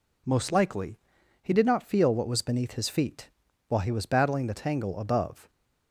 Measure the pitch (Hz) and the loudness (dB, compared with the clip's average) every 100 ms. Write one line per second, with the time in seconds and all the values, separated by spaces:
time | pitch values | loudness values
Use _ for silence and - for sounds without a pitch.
0 | _ _ 135 131 - 180 190 101 92 107 | _ _ -2 0 2 2 2 -2 -8 -10
1 | _ _ _ _ - 190 226 240 - 202 | _ _ _ _ 0 2 4 0 0 2
2 | 151 113 113 120 - 123 120 - 123 - | 4 2 -2 -4 -2 -2 -2 -4 -4 -2
3 | 139 - - _ _ _ _ 113 98 113 | -2 -6 -20 _ _ _ _ -2 0 -2
4 | - 127 143 139 123 104 151 147 104 92 | 0 2 2 0 -4 -4 -4 -2 -4 -6
5 | 107 107 85 - - _ _ _ _ | 0 0 0 -8 -20 _ _ _ _